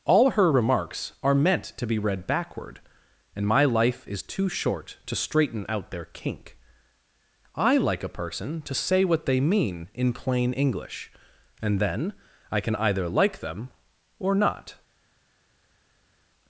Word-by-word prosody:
"All 230 Hz, +10 st, +6 dB
her 190 Hz, -6 st, +5 dB
remarks 130 Hz, -6 st, +1 dB
are 140 Hz, +1 st, +4 dB
meant 160 Hz, +5 st, +3 dB
to 125 Hz, -, -3 dB
be 115 Hz, -1 st, 0 dB
read 100 Hz, -4 st, -2 dB
backward, -, -, -4 dB, 0.5 s
and 100 Hz, 0 st, -2 dB
my 115 Hz, +7 st, +6 dB
life 120 Hz, -1 st, +2 dB
is 100 Hz, -1 st, -5 dB
too 195 Hz, 0 st, -2 dB
short -, -, -3 dB
to -, -, -4 dB
straighten 125 Hz, -10 st, +1 dB
out 110 Hz, -3 st, -4 dB
their 85 Hz, -2 st, -7 dB
kink. -, -, -9 dB, 1.0 s
I -, -, +4 dB
like -, -, 0 dB
a -, -, -4 dB
person 85 Hz, -, -6 dB
to 140 Hz, -, -7 dB
say 185 Hz, +8 st, +3 dB
what 165 Hz, -4 st, +1 dB
they 130 Hz, -1 st, +2 dB
mean 135 Hz, -, +1 dB
in 125 Hz, 0 st, 0 dB
plain 125 Hz, 0 st, 0 dB
English, 135 Hz, 0 st, -2 dB, 0.5 s
and 105 Hz, -2 st, 0 dB
then -, -, -1 dB, 0.4 s
I -, -, +1 dB
can 110 Hz, -, -1 dB
either 95 Hz, -5 st, +1 dB
like 195 Hz, -, +2 dB
them 110 Hz, +11 st, -8 dB, 0.5 s
or 195 Hz, +1 st, +1 dB
not." 205 Hz, +1 st, 0 dB
125 Hz, 150 wpm, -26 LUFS, 105-160 Hz, 1.0 s, All